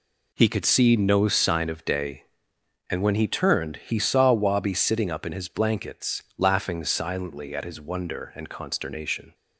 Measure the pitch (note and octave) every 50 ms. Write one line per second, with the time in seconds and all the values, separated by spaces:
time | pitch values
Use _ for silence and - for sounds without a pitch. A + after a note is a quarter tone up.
0 | _ _ _ _ _ _ _ - A#2+ A2 - G#2 - - - - B2 A#2+ A#2 G#2+
1 | G2+ G2 G2+ G2+ G#2 G#2 - - - - E2+ E2 E2 D#2+ D#2+ D#2+ _ - D2 C#2+
2 | C#2+ C#2+ C#2 - _ _ _ _ _ _ _ _ _ _ _ _ _ _ F#2+ F2+
3 | G2 G#2 G2+ G#2 A2 A2 - - - G3 E3 F2+ E2 D#2 D2+ - - - A#2 -
4 | - - - C3 C3 C3 B2 G#2+ G#2 G2 G2+ G2+ G2 G#2 F2+ - - - A2+ G#2+
5 | G#2+ F2+ D#2+ D2+ - E2+ E2 F2+ F2+ - _ - G#2+ G#2+ A2 G2+ - C#2 - _
6 | - - - - - _ _ - F#2 F#2+ F#2+ F#2+ - - F2 E2 D#2+ - - -
7 | E2+ E2+ F#2 F#2 F#2 F2 C#2+ D2 D2 C#2 C#2+ D2 D#2 F2+ D#2+ D#2 D2 D2+ F2+ F2+
8 | F2+ E2 D#2+ C2+ C2+ - - D2 D#2+ - - - D#2 C#2+ - - - C#2 C#2+ D#2
9 | D#2 - - - D2+ D2+ _ _ _ _ _